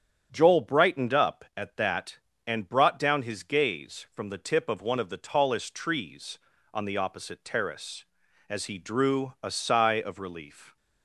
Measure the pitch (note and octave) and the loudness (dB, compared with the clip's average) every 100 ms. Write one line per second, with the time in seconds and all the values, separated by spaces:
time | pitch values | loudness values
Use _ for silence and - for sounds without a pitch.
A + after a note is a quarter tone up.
0 | _ _ _ A#2+ E3 F3 A#2 C#3 F#3 C#3 | _ _ _ 6 8 8 4 4 4 4
1 | A#2+ C3+ F#2+ - - - G2+ - G#2 F2+ | 0 2 2 0 -16 -10 -10 -2 -2 -2
2 | - - _ _ - A2+ F#2 B2 D#3 C3+ | -6 -20 _ _ -6 -6 -2 4 4 4
3 | D3 D3 A#2 G#2 - C#3+ C#3 D#2 C2+ - | 0 0 -4 -10 -2 0 2 -2 -12 -18
4 | - - G#2 F#2+ - D#3+ - G2+ G#2 B2+ | -16 -10 -8 -8 -2 -2 0 -4 -2 -2
5 | G2 F#2+ - D3+ C#3 A2+ - - E3 D#3+ | -4 -8 -2 0 2 0 -6 -8 -4 -4
6 | E2+ C2 - - _ _ _ A2 G2+ G2 | -6 -14 -16 -16 _ _ _ -6 -4 -2
7 | F#2+ F#2+ - F2 - A#2+ F#2+ D2 - - | -4 -6 -14 -14 -4 -2 -2 -6 -14 -14
8 | _ _ _ _ _ G#2 - G2 E2+ A#2 | _ _ _ _ _ -8 -6 -10 -4 0
9 | C3+ C3+ C3+ - G2+ - - A#2+ A2+ A2 | 2 0 -4 -8 -8 -6 2 4 4 2
10 | G2+ F#2 F#2+ E2 D2 - - _ _ _ | -4 -8 -10 -10 -14 -20 -20 _ _ _